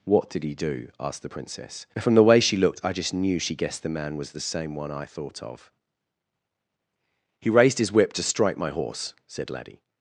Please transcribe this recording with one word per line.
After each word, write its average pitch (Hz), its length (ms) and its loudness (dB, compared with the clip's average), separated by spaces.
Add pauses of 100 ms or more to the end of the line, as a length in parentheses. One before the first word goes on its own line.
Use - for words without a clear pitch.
"What 98 260 2
did 80 140 -8
he 73 120 -8
do?" 67 340 -6 (100)
asked 69 220 -8
the 71 80 -14
Princess. - 600 -14 (120)
from 117 160 2
the 110 80 10
way 117 160 8
she 110 180 0
looked 92 260 0
I 92 100 -4
just 90 200 -6
knew 92 260 0
she 78 160 -6
guessed - 280 -6
the 80 60 -6
man 76 280 -6
was 73 140 -10
the 76 80 -14
same 78 360 -8
one 73 160 -8
I 73 140 -8
thought - 360 -12
of. 60 300 -16 (1700)
"He - 80 0
raised 120 300 6
his 104 140 0
whip 104 200 4
to 85 100 -6
strike - 340 0
my 80 140 -4
horse," 69 440 -6 (120)
said - 220 -10
Laddie. - 320 -12 (200)